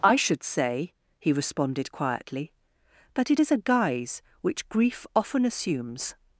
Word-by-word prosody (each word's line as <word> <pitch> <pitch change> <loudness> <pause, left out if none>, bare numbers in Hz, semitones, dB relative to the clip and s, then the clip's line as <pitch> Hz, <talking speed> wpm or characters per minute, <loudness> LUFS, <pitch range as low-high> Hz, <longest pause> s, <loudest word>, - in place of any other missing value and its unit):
"I 195 +4 +9
should 170 - +3
say," 125 +8 -1 0.3
he 155 - +3
responded 140 -1 -1
quietly, 135 +2 -4 0.6
"that 260 +2 +1
it 295 +1 +6
is 310 0 +4
a 295 - +6
guise 205 - +1 0.2
which - - -2
grief 235 +3 +1
often 250 +4 +3
assumes." 130 - -3
160 Hz, 140 wpm, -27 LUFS, -, 0.6 s, I